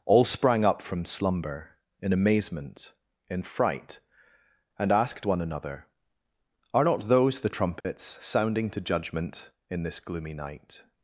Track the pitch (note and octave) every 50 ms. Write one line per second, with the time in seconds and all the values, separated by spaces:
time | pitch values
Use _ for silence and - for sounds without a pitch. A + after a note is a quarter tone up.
0 | _ - G2+ A#2+ B2+ - - - - C3 A#2+ A2 G#2+ G2+ F2+ - - - F#2+ F2
1 | E2+ - - - G2+ F#2+ F#2 F2 D#2 D#2 C#2+ D2 D#2 - _ _ _ _ _ _
2 | - F#2+ F#2+ F#2 G2 G#2+ G#2+ G#2+ G2+ - F2 D2+ C#2+ C2+ G1+ - - - _ _
3 | _ _ _ _ _ _ F#2 F#2 F2+ - - - B2+ G2+ D2 C2 - - - -
4 | _ _ _ _ _ _ _ _ _ _ _ _ _ _ _ - G2+ F#2+ G2+ G#2
5 | A#2+ B2+ - - - G#2 F#2 F2 E2+ E2 D#2+ C#2+ - D2 C#2 C2+ - _ _ _
6 | _ _ _ _ _ _ _ _ _ _ _ _ _ _ - B2 D3 E3+ D3+ -
7 | G#2+ G#2+ B2+ B2+ B2+ C3+ C3 - - G#2 - - G2+ F2 E2+ - - A#2 - -
8 | - - - - - - - A#2 G#2+ A2+ G#2+ A2 A2+ G#2 - G#2+ F2+ - F#2 E2+
9 | E2 - - E2 E2+ - - - - - _ _ _ _ F#2 F2 E2 E2 - -
10 | _ - F2 E2 D#2+ D#2 D#2 D2 D2 C#2+ D2+ - _ - - - - _ _ _